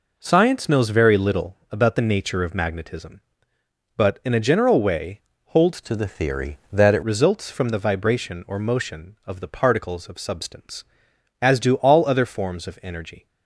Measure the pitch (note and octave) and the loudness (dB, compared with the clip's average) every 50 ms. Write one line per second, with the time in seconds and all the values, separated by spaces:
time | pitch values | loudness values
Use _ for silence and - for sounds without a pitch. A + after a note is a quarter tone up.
0 | _ _ _ _ - - - F3+ G#3+ B3 C4+ - - - D3+ C3+ A#2+ G#2+ G#2 A2+ | _ _ _ _ -2 2 4 4 4 4 2 -2 0 0 2 2 2 2 4 6
1 | A#2 A2+ G#2+ G2 G2 G2+ G2 F#2 E2 F#2 - _ _ _ - G#2 A#2+ A2+ - - | 6 6 6 6 2 0 0 -2 -4 -6 -12 _ _ _ -2 0 0 2 2 0
2 | A#2 A2 G#2 G2 - - - F#2 F2+ E2+ F2 F#2+ E2+ E2 E2 E2 E2 - F2 E2 | 0 0 0 -2 -2 -4 -4 -4 -4 -4 -4 -4 -4 -4 -6 -8 -12 -12 -14 -14
3 | - - - - _ _ _ _ _ _ _ _ _ _ _ _ _ _ _ - | -14 -16 -20 -20 _ _ _ _ _ _ _ _ _ _ _ _ _ _ _ 2
4 | G#2+ G2+ G2+ - _ C3 A#2+ A2+ G#2+ A#2 D#3 G#3 A#3+ B3+ A3 C#3+ G2+ G2+ E2+ D#2 | 2 2 0 -2 _ -2 -2 0 2 2 2 2 4 2 2 2 2 0 -2 -2
5 | D#2 E2+ G2+ _ _ _ _ _ _ _ _ D#3+ E3 F#3 E3+ - _ - A2+ G#2 | -6 -10 -12 _ _ _ _ _ _ _ _ 2 2 2 0 -6 _ -8 -4 -4
6 | A2 F#2+ - - E2+ D2 C2+ C2+ C2+ C#2+ D2 _ _ _ - G2 G#2 G#2 G#2 - | -4 -8 -4 -4 -4 -4 -4 -6 -6 -8 -10 _ _ _ 2 4 6 6 6 4
7 | - A2+ G#2+ G#2 C#3 F3+ G#3+ - - - - - C3+ A#2+ A2 G2+ G2 G#2+ G2 F#2+ | 0 -2 0 2 2 2 2 -2 -8 -14 -6 -4 -2 -2 -2 -2 -2 -2 -2 0
8 | G2 A2 A#2+ B2 - - F#2 F2 F2 - G2 G2+ G#2+ A2+ B2 B2+ - - F#2+ D#2+ | 0 0 0 -2 -4 -10 -12 -14 -10 -8 -8 -6 -2 -2 -2 -2 -4 -8 -12 -14
9 | D#2+ F2+ G#2+ _ _ - F#2+ F#2 - - - - - B2+ A#2 G#2+ - F#2 F2+ E2+ | -16 -20 -20 _ _ -14 -12 -12 -12 -14 -6 0 2 2 2 0 -2 -8 -10 -10
10 | - - F2+ - - - G2 E2 - - - - _ - - - - _ _ _ | -12 -16 -16 -12 -8 -8 -8 -8 -10 -14 -14 -18 _ -18 -18 -18 -18 _ _ _
11 | _ _ _ _ _ _ _ _ B2 B2+ C#3 B2 G#2+ B2+ C3 - - C3+ D3 E3 | _ _ _ _ _ _ _ _ 2 2 2 2 2 0 0 2 4 4 6 6
12 | D#3+ C#3 C3 C3 B2 - - - G2 F#2 F2+ F2 - - G#2+ - - F#2 F2 E2 | 4 2 0 0 0 -2 -4 -6 -6 -6 -6 -8 -12 -14 -14 -14 -14 -12 -12 -12
13 | E2 - - E2+ _ _ _ _ _ | -12 -14 -18 -20 _ _ _ _ _